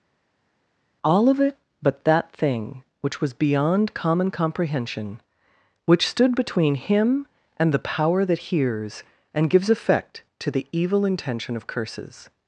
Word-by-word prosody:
All 195 - +5
of 275 +1 +4
it 275 0 +2 0.3
but 140 -1 0
that 165 +1 +3
thing 130 -2 -3 0.2
which 140 +3 -4
was 150 -4 -1
beyond 150 - +1
common 175 +3 +1
comprehension; 145 - -3 0.7
which 170 0 +5
stood 250 0 +3
between 170 - +1
him 215 - +1 0.3
and 160 -1 +2
the 140 - +2
power 170 +5 +1
that 175 -3 0
hears 125 - -3 0.3
and 155 +1 +1
gives 185 +5 +4
effect 235 - +1 0.2
to - - -3
the 135 -1 -3
evil 180 +4 +1
intention 125 - -3
of 115 0 -9
curses. 115 -2 -8
160 Hz, 140 wpm, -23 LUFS, 140-190 Hz, 0.7 s, All